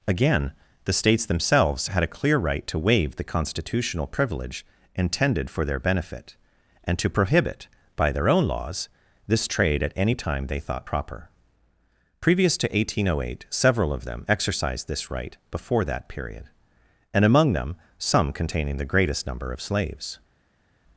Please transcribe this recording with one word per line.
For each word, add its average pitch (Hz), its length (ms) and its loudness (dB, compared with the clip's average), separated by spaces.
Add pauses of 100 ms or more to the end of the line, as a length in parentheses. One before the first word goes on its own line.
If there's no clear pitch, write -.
Again, 95 440 2 (340)
the 98 80 0
States 110 320 2
themselves 90 640 2
had 95 160 0
a 80 100 -2
clear 147 260 0
right 76 300 -2
to 87 100 -4
waive 80 380 2
the - 80 -6
constitutional 85 840 -4
privilege 65 580 -4 (300)
intended 90 560 0
for 80 140 -2
their 69 140 -2
benefit, 85 580 -4 (480)
and 87 140 0
to 98 100 0
prohibit 104 580 2 (300)
by 76 140 2
their 71 180 0
own 160 180 4
laws 64 420 -6 (380)
this 113 200 2
trade 76 360 0
at 73 140 -2
any 107 180 2
time 69 320 -4
they 71 120 -4
thought 67 280 -8
proper - 440 -6 (920)
previous 180 360 4
to - 200 -2
eighteen 104 300 0
oh 76 140 2
eight. 62 300 -6
Several 117 420 2
of 64 120 -6
them 60 220 -8
exercised 76 600 -2
this - 220 -6
right 64 260 -8 (140)
before 107 340 0
that 64 240 -6
period, 57 360 -10 (680)
and 98 100 6
among 131 300 6
them 71 240 -2 (220)
some - 340 2
containing 76 440 -2
the 69 80 -4
greatest 80 420 0
number 64 260 -8
of 64 80 -10
slaves. - 580 -6 (800)